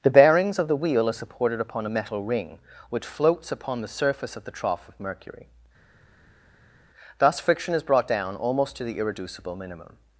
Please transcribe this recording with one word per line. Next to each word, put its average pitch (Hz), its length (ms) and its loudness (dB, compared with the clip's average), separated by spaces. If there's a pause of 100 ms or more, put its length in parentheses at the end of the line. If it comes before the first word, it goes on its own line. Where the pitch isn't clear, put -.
The 135 60 6
bearings 156 480 8
of 165 100 -2
the 151 80 2
wheel 135 320 0
are 113 60 -2
supported 117 480 -4
upon 110 240 -6
a 107 40 -6
metal 107 360 -6
ring 104 360 -6 (300)
which 117 160 -6
floats 165 460 0
upon 123 300 -6
the 107 60 -8
surface - 500 -4
of 104 80 -16
the 127 60 -10
trough - 380 -6
of - 140 -20
mercury. - 480 -12 (1700)
Thus 143 200 4
friction - 360 0
is 151 80 0
brought 131 260 2
down 98 300 -2
almost 131 400 -2
to 127 80 -6
the 113 120 -6
irreducible 95 600 -6
minimum. 90 400 -14 (240)